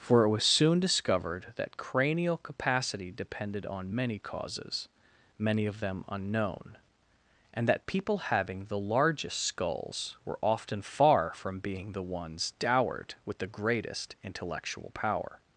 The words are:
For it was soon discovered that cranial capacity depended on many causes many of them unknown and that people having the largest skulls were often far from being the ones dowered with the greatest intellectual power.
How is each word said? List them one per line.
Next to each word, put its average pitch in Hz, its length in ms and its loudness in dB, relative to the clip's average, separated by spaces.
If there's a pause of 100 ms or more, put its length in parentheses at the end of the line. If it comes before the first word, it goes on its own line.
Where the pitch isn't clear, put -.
For 120 240 8
it 107 40 6
was 107 140 2
soon 165 360 6
discovered 92 760 0
that - 200 -6
cranial 160 600 0
capacity 123 760 -2
depended 104 520 -6
on 95 280 -4
many 120 240 0
causes - 720 -8 (500)
many 107 280 2
of 107 140 -4
them 95 300 -2
unknown 101 680 -2 (760)
and 120 140 0
that - 180 2
people 196 320 0
having 98 520 0
the 104 80 -2
largest 123 680 0
skulls - 760 -4
were - 180 -6
often 107 400 0
far 131 540 4
from 95 240 -6
being 98 320 -6
the 98 100 -4
ones 85 580 -6
dowered 120 560 0 (100)
with 104 140 -6
the 95 80 -2
greatest 107 760 -2
intellectual - 720 -8
power. - 460 -2 (160)